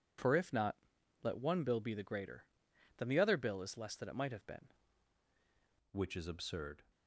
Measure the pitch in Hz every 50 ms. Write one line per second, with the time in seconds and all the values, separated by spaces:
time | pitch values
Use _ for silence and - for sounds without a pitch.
0 | _ _ _ - - 127 139 170 180 - - 113 107 104 - _ _ _ _ _
1 | _ _ _ _ - 117 - 113 123 151 180 185 143 123 120 113 107 117 110 104
2 | 98 - 110 101 98 - 62 64 - _ _ _ _ _ _ _ - - _ -
3 | 120 120 135 156 202 226 202 143 120 113 101 95 92 101 - 117 110 104 - -
4 | 117 98 67 120 139 139 123 101 _ - - - - - - _ _ _ _ _
5 | _ _ _ _ _ _ _ _ _ _ _ _ _ _ _ _ _ _ - 98
6 | 95 87 - 92 80 87 82 82 - - - 85 76 73 73 - _ _ _ _
7 | _